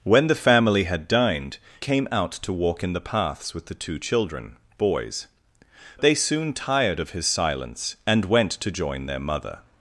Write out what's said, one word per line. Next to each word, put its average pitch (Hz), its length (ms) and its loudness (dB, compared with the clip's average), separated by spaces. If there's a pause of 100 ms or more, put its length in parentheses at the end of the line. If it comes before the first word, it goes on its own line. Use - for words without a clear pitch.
When 120 220 6
the 160 100 2
family 113 500 4
had 87 220 -4
dined 92 520 0 (180)
came 139 340 0
out 95 200 0
to - 200 -8
walk 87 320 0
in 90 80 -2
the 87 80 -2
paths 87 540 -4
with 85 120 -8
the - 80 -12
two 78 240 -8
children, 76 600 -4 (180)
boys, 69 520 -2 (720)
they 147 160 4
soon 156 360 -2
tired 131 460 0
of 80 120 -6
his 85 180 -4
silence 67 680 -4 (100)
and 110 200 2
went 101 280 2
to - 200 -6
join 71 340 -4
their 67 140 -6
mother. 69 420 -6 (180)